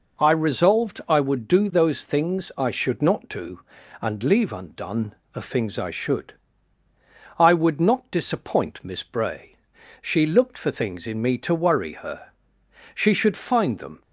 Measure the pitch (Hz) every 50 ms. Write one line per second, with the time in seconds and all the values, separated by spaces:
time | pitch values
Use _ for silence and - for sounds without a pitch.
0 | _ _ _ - 151 151 160 160 156 156 131 - 170 185 214 226 233 202 - -
1 | - - 160 147 139 135 139 123 113 - 175 196 208 202 170 175 165 160 139 -
2 | - - - 147 156 175 185 190 - - - - 135 123 107 - - 135 117 -
3 | - 160 202 - - _ - 101 90 87 90 - _ _ - - - - - -
4 | - 110 107 101 110 143 190 240 226 - 107 92 95 76 - - 92 87 101 117
5 | 110 107 - _ _ _ _ 117 - - - 127 113 104 98 - 98 90 85 -
6 | - - 139 110 - - - _ _ _ _ _ _ _ _ _ _ _ _ _
7 | _ _ _ - - - - - 170 170 175 165 160 165 151 135 165 196 247 254
8 | _ _ - 175 - - - - _ - - 170 107 - - - - 92 92 -
9 | - _ - 120 113 92 78 - - - _ _ _ _ _ _ - - - _
10 | - - - 165 156 156 165 226 254 - _ - - 151 127 - 123 101 92 87
11 | - 113 110 110 113 127 127 120 - - 170 160 165 175 160 120 90 80 73 -
12 | - 80 71 - - - _ _ _ _ _ _ _ _ _ - - - - -
13 | - 214 202 - - 214 - - - - 247 233 208 139 107 85 - 67 - -
14 | _ _